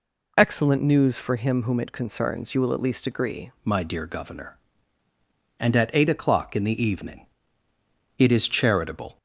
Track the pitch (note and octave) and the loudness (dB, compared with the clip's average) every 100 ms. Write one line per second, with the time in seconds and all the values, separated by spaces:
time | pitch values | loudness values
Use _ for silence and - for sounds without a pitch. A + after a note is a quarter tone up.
0 | _ _ _ - G#3 - D3 C#3 D3 C#3+ | _ _ _ 2 2 2 2 2 4 4
1 | C3+ A#2+ - B2 C3 B2+ A#2 A#2+ - - | 4 0 -4 -2 0 0 0 -2 -4 -6
2 | A#2 - A#2+ - - C3+ B2+ - B2+ B2 | -8 -2 -4 -4 -4 -2 0 0 -2 -4
3 | - - B2 C#2 F2 _ - G2+ E2 E2 | -6 -4 -4 -6 -12 _ -2 -2 -2 -6
4 | D#2+ E2 - D2 C2+ _ _ _ _ _ | -6 -10 -10 -12 -14 _ _ _ _ _
5 | _ _ _ _ _ _ A#2+ A#2 A2+ D3 | _ _ _ _ _ _ 2 2 2 2
6 | D3+ D3 - F#2+ - G#2+ G2+ A2+ A2+ F#2 | 2 0 0 0 0 -2 -2 0 -2 -2
7 | - - _ _ _ _ _ _ _ _ | -8 -14 _ _ _ _ _ _ _ _
8 | _ - B2+ A#2 - - B2 G2 D2+ D#2 | _ 2 4 4 2 2 2 2 -2 -8
9 | A2+ _ | -14 _